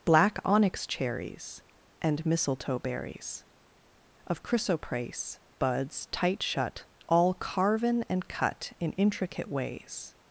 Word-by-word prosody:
Black 175 +5 +7
onyx 205 -1 +4
cherries 120 -3 -4 0.4
And 160 0 +1
mistletoe 135 -6 +1
berries 125 0 -6 0.8
Of 175 -3 -3
chrysoprase, 165 - -1 0.2
Buds, 135 +2 -1
tight 180 +2 0
shut, - - -1 0.2
All 175 +2 +6
carven 220 +6 +2
and 185 0 -1
cut - - -2
In 165 -2 -1
intricate 195 -2 0
ways. 135 -3 -5
170 Hz, 105 wpm, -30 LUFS, 135-195 Hz, 0.8 s, Black